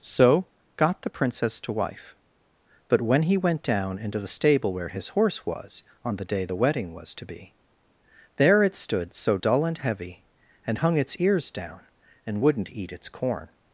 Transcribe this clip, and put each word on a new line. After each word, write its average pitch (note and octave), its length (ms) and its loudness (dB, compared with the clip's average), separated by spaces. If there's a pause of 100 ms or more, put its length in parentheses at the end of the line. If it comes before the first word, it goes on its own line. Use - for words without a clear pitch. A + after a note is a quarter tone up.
So C#3 460 4 (300)
got D#3+ 260 0
the C#4+ 80 -4
Princess - 500 -2
to - 100 -6
wife; G2+ 460 -6 (720)
but A2+ 140 4
when B2 220 2
he F#3 140 2
went F3 240 0
down F#2+ 380 -2
into G#2+ 200 -4
the G2+ 80 -6
stable C3+ 460 2
where F2+ 160 -4
his F#2+ 200 -6
horse - 360 0
was - 380 -6 (200)
on A2+ 120 -2
the F#2+ 100 -8
day G2 180 -2
the F2+ 120 -4
wedding A2+ 380 0
was E2 220 -10
to - 100 -12
be, F2 300 -16 (800)
there G3+ 260 6
it G3 100 2
stood F2 400 -2
so G#2 240 0
dull A#2 300 2
and E3 120 -4
heavy, F#2+ 480 -6 (400)
and A2+ 140 -2
hung E3 200 2
its C3+ 200 0
ears F3+ 340 0
down, E2 340 -12 (420)
and G#2+ 160 -2
wouldn't C#3 300 2
eat G2 200 -8
its E2+ 160 -10
corn. F#2 440 -6 (220)